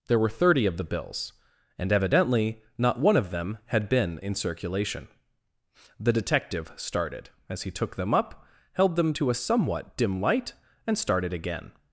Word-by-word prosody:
There 120 -1 +4
were 110 0 +3
thirty 140 +1 +5
of 90 -4 0
the 95 - -3
bills, 80 - -5 0.4
and 95 +3 -3
evidently 110 - +3 0.2
not 125 0 +2
one 205 +8 +6
of 95 -7 0
them 90 +5 -4
had 110 -4 0
been 110 -11 +1
in 100 +2 -5
circulation. 95 +2 -3 0.9
The 115 +3 +3
detective 115 -3 0
started - - -4 0.2
as - - -5
he - - -6
took - - -4
them - - -2
up, - - 0 0.3
held 185 -2 +3
them 165 -2 +2
to 145 -3 0
a 120 - +2
somewhat 195 - -1
dim 95 -6 0
light, 245 - +1 0.3
and 220 -2 +1
started 90 - 0
again. 85 -2 -6
110 Hz, 170 wpm, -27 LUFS, 95-150 Hz, 0.9 s, one